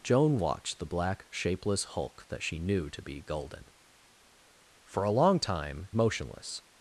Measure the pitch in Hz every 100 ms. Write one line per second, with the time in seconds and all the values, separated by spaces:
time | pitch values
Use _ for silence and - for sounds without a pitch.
0 | - 123 151 131 82 50 - - 78 87
1 | 90 98 - - 85 90 104 98 - -
2 | 69 - - - - 80 87 98 73 -
3 | - 69 - 76 71 - - - - -
4 | - _ - _ - - - - - -
5 | 101 107 175 185 - 87 73 73 92 110
6 | 113 - 64 - - - - -